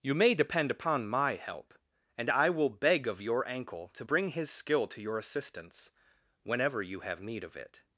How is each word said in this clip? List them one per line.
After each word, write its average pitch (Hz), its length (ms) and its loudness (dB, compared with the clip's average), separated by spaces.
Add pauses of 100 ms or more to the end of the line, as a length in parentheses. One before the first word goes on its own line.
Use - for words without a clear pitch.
You 139 140 2
may 220 180 6
depend 156 380 2
upon 135 360 0
my 127 280 2
help, - 380 -10 (440)
and 120 120 -2
I 143 200 6
will 156 200 4
beg 135 380 2
of 98 140 -4
your 117 260 0
ankle 117 460 -8
to - 100 -12
bring 165 300 0
his 156 180 -4
skill 139 400 0
to - 120 -12
your 110 180 -4
assistance, - 720 -10 (520)
whenever 120 380 0
you 92 200 -6
have 90 200 -6
need 104 220 -6
of 82 140 -12
it." - 240 -14 (160)